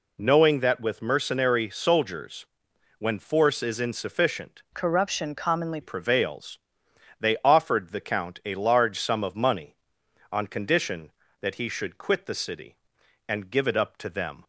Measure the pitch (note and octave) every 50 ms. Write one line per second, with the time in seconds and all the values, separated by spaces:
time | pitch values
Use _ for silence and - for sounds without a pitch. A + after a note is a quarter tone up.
0 | _ _ _ - G2+ A#2 C#3 D#3 D#3+ D#3 D3+ C3+ B2+ B2 B2 - A2+ A2 G#2 -
1 | A2+ A2+ C3+ C#3+ - - C#3 C3 C3 B2+ B2 A#2 A2+ G2+ - - - E3 E3+ E3
2 | C3 G2+ F2+ D#2 C2+ - - - - _ _ _ _ _ _ _ _ _ _ _
3 | G#2+ A2 A2 G2 - - D#3 D#3+ D#3 C#3+ B2 - B2 A#2 A2 A2+ B2 A#2+ A2+ -
4 | - G#2 - - F3 - - - D#2+ - _ - _ _ _ - - E3+ E3 F3+
5 | G3+ G3 - - D#3+ D3+ D3 - - E3+ E3 E3+ E3 E3 D#3+ D#3 - - - F#2
6 | E2 A#2 B2 B2+ G#2 D#2 C#2+ - - - - _ _ _ _ _ _ _ _ _
7 | _ - - _ A2+ A2 A2 - - C3+ D3+ D#3+ - - A#2+ A2 F#2+ E2+ G2 G2+
8 | _ - A#2 G2+ F2 F2+ F2+ - _ G#2 G2 F#2+ G2+ A2+ A#2+ B2 A#2+ A2+ F#2+ -
9 | - - A#2 A2 G#2 F#2 - G#2+ A#2+ C3 A#2 F2 D2+ - _ _ _ _ _ _
10 | _ _ _ _ _ _ - G#2 G#2 G2 - A2+ G#2 G2 D#3+ E3+ - - F#2+ E2
11 | D#2+ D2 _ _ _ _ _ _ - G2 - - A#2+ A#2 - - G#2+ F2+ - _
12 | - - G3+ F#3 _ - G2+ - - - F2 D2+ A#1+ - _ _ _ _ _ _
13 | _ _ _ _ _ - A2 G#2+ F#2+ F#2 G#2 C3+ C3+ C3 G#2+ A2+ G#2 - _ _
14 | - G#2 E2+ G2 F2+ D#2 C#2+ - -